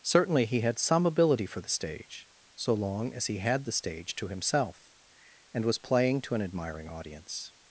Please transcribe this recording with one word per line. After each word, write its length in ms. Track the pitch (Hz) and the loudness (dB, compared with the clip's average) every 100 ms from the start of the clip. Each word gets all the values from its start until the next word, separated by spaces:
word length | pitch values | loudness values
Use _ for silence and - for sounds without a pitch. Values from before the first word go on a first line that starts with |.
Certainly 440 | - 175 185 151 | 4 4 6 2
he 160 | 110 123 | 4 2
had 180 | 117 113 | 2 0
some 260 | - 165 | 2 4
ability 400 | 175 156 165 123 | 4 4 4 4
for 160 | 95 - | 0 -6
the 80 | - | -4
stage, 580 | - 82 76 - - - - _ | -4 -4 -8 -12 -16 -18 -20 _
so 180 | - - | -6 0
long 400 | 107 98 98 120 | 2 0 -2 -4
as 140 | 123 - | -4 -4
he 100 | 104 | -2
had 280 | 107 135 | 0 0
the 60 | 135 | 0
stage 440 | - 90 80 85 | -4 -4 -6 -8
to 120 | - 95 | -8 -6
himself 680 | 95 - 147 110 - - - _ - - - - | -4 0 2 0 -6 -20 -20 _ -20 -20 -20 -6
and 120 | 123 | 0
was 120 | 113 113 | 0 0
playing 440 | - 123 127 135 | 2 4 4 0
to 140 | - | -2
an 60 | 117 | -2
admiring 460 | 95 92 82 80 80 | -2 -4 -6 -8 -8
audience. 680 | 82 78 76 85 - - - - | -10 -10 -14 -12 -12 -12 -18 -20